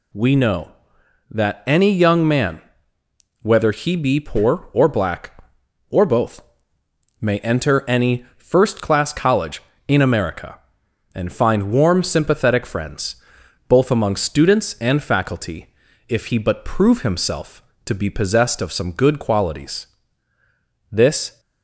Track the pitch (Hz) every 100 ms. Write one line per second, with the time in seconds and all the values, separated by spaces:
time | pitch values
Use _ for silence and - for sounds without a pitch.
0 | _ 104 123 139 120 87 76 _ _ _
1 | _ _ _ 107 104 - - 156 202 185
2 | 170 170 156 147 95 78 _ _ _ _
3 | _ _ _ _ 107 113 110 104 165 180
4 | 139 143 147 110 107 175 - - 170 123
5 | 95 87 - - - _ _ _ _ 139
6 | 190 117 - - _ _ _ _ _ _
7 | _ _ 107 101 113 123 147 139 - 123
8 | 123 123 - _ _ 175 208 - - 147
9 | 147 - 131 113 101 - _ _ - 143
10 | 135 113 85 - - - _ _ _ _
11 | _ 95 90 - 113 107 98 120 160 180
12 | 175 165 151 147 127 120 - 87 78 73
13 | - - _ _ _ _ _ 123 127 117
14 | 104 98 - 143 165 214 - - 117 143
15 | - 101 90 87 - 80 - _ _ _
16 | _ 113 - 120 110 104 - - 208 240
17 | 120 85 - 76 - - _ _ - 98
18 | 101 - 98 110 120 - 85 - 90 85
19 | 135 147 - 107 90 73 69 - - _
20 | _ _ _ _ _ _ _ _ _ 104
21 | 127 - - _ _ _